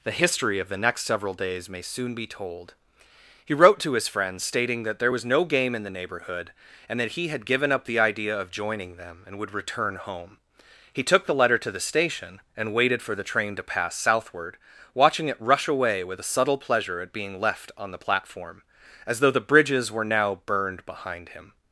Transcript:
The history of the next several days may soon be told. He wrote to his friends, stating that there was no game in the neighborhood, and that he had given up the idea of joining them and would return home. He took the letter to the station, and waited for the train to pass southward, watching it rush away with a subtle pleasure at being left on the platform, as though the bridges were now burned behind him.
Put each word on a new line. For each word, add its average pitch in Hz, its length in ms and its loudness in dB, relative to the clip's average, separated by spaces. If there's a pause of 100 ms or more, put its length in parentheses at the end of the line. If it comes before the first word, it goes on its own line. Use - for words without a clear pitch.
The 117 80 -2
history 117 460 0
of 92 120 -4
the 95 100 -6
next 117 240 0
several 101 320 -2
days 92 340 -6
may 90 140 -10
soon 123 320 -8
be 113 100 -6
told. 90 480 -12 (720)
He - 80 -2
wrote 175 280 10
to 156 120 0
his 113 140 2
friends, 92 360 -2
stating 120 400 -2
that 107 160 -4
there 120 120 2
was 120 160 -2
no 135 180 4
game 131 320 0
in 107 80 -6
the 101 60 -8
neighborhood, 90 640 -8 (360)
and 117 120 -4
that 113 120 -2
he 170 160 -4
had 131 180 -6
given 131 260 2
up 131 120 0
the 117 160 0
idea 107 380 2
of 95 120 -6
joining 101 460 -6
them 87 300 -16
and 98 120 -14
would 101 140 -8
return 101 440 -6
home. 92 420 -12 (540)
He 135 120 -4
took 185 220 4
the 160 80 0
letter 120 240 4
to 110 140 -4
the 95 80 -8
station, 135 600 -4 (160)
and 110 180 -4
waited 120 280 2
for 110 120 -6
the 98 100 -6
train 104 320 -4
to 92 80 -8
pass 87 320 -4
southward, 90 600 -2 (380)
watching 151 340 4
it - 120 -4
rush 123 280 4
away 120 360 2
with 92 160 -8
a - 100 -8
subtle 135 280 2
pleasure 107 420 -2
at 90 120 -10
being 98 280 -8
left 107 360 -2
on 101 160 -10
the 87 60 -12
platform, 92 680 -4 (440)
as 113 140 -4
though 135 120 6
the 131 80 2
bridges 135 500 6
were 110 160 -4
now 107 300 2 (100)
burned 98 400 -2
behind 87 440 -12
him. 92 240 -20 (180)